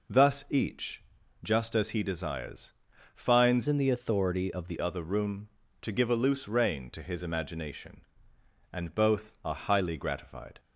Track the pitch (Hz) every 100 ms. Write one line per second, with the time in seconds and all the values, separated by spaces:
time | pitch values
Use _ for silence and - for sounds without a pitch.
0 | _ 107 143 - - 139 92 - - -
1 | - _ _ _ - 110 110 110 101 110
2 | 98 85 85 67 60 - - _ _ -
3 | - - - 120 123 123 123 147 135 123
4 | - 101 92 90 92 90 87 87 87 87
5 | 80 104 104 101 107 _ _ _ - 101
6 | 120 117 135 135 - 117 113 71 62 -
7 | 80 85 85 82 80 82 76 - - -
8 | - _ - - _ _ _ 87 85 110
9 | 110 107 - _ 82 76 - 101 90 80
10 | 80 69 - 62 - - _